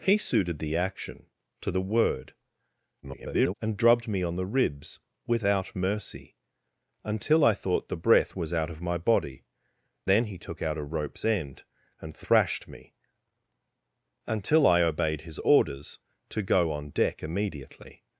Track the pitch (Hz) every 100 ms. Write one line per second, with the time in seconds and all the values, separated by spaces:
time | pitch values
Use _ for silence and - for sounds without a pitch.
0 | - 208 - 110 85 78 78 78 95 -
1 | - 67 - _ _ _ - 90 95 113
2 | 98 67 67 _ _ _ _ _ _ _
3 | 69 65 64 92 131 - 110 101 117 117
4 | 113 98 87 87 92 127 101 71 - -
5 | _ _ - 117 104 101 95 92 92 107
6 | - - - _ _ _ _ _ _ _
7 | 101 107 - 160 131 101 95 90 - 85
8 | 110 104 80 95 80 85 80 80 87 85
9 | 98 110 78 65 _ _ _ _ _ _
10 | - 101 113 92 - 82 80 78 73 78
11 | 73 - 113 104 71 67 _ _ _ _
12 | 92 - - 113 101 - - 64 62 _
13 | _ _ _ _ _ _ _ _ _ _
14 | _ _ - 110 - 160 120 87 85 80
15 | 80 78 85 76 123 143 90 69 76 -
16 | _ _ _ - 98 98 82 73 73 110
17 | 101 - 78 92 104 71 65 - - -
18 | _